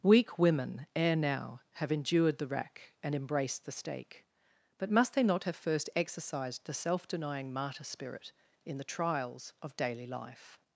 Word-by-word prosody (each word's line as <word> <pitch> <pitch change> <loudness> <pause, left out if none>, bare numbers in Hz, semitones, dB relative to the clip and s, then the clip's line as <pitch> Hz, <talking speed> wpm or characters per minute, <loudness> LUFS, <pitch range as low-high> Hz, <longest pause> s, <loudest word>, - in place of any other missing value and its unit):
Weak 215 -1 +8
women, 155 -4 +3
ere 165 0 +4
now, 140 -5 0
have 155 -2 -3
endured 155 +1 +4
the 150 - -2
rack 135 0 -6
and 145 -1 -2
embraced 140 -2 -1
the - - -8
stake; 65 -1 -9 0.5
but 190 - -3
must 235 +3 +6
they 275 - +4
not 190 -6 +4
have 175 -3 -2
first 155 -3 -1
exercised 155 -6 -3
the 150 - -7
self 175 +6 -1
denying 145 -6 -4
martyr 135 0 -4
spirit - - -9 0.3
in - - -6
the 140 - -6
trials 140 -6 -3
of 155 -3 -10
daily 125 -2 -3
life?" 125 0 -11
150 Hz, 165 wpm, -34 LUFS, 135-170 Hz, 0.5 s, Weak